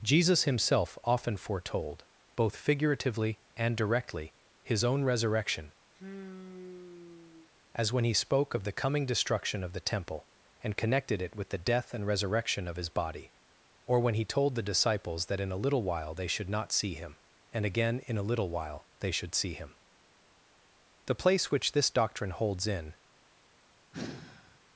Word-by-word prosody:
Jesus 165 - +7
Himself 120 - +3
often 120 -2 +1
foretold, - - -5 0.3
both 110 -2 +1
figuratively 135 -7 +1 0.2
and 115 0 0
directly, 110 -8 -1 0.3
His 110 -1 +1
own 130 +3 +3
resurrection, 110 - +1 2.0
as 115 -2 +1
when 125 -1 +1
He 120 - +3
spoke 140 +5 +2
of - - -2
the 105 - -3
coming 140 +5 0
destruction 105 -4 +1
of 90 - -7
the - - -6
Temple, - - -4 0.4
and 105 -1 -3
connected 115 -4 +1
it 90 - -6
with 100 -2 -7
the 100 - -4
death 120 +8 0
and 105 -4 -4
resurrection 105 -1 0
of 85 - -7
His 90 -2 -4
body; - - -4 0.5
or 125 0 +4
when 120 -2 +3
He 110 0 0
told 140 -2 +1
the 115 - 0
disciples 90 -3 +2
that 100 -1 -2
in 95 -1 -3
a 95 - -4
little 135 +3 +2
while 80 -5 -3
they 90 +2 -5
should 95 +2 -2
not 105 +2 -2
see 100 -3 +2
Him, 80 -2 -11 0.3
and 115 -2 -2
again 115 +4 +1
in 115 -3 -2
a - - -1
little 110 -3 -1
while 80 -3 -6
they - - -1
should - - -2
see - - +2
Him. - - -12 1.3
The - - +1
place 185 0 +3
which 135 -6 +2
this 145 -3 +5
doctrine 105 -3 0
holds 100 -1 -1
in 85 -7 -4
110 Hz, 160 wpm, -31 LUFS, 95-125 Hz, 2.0 s, Jesus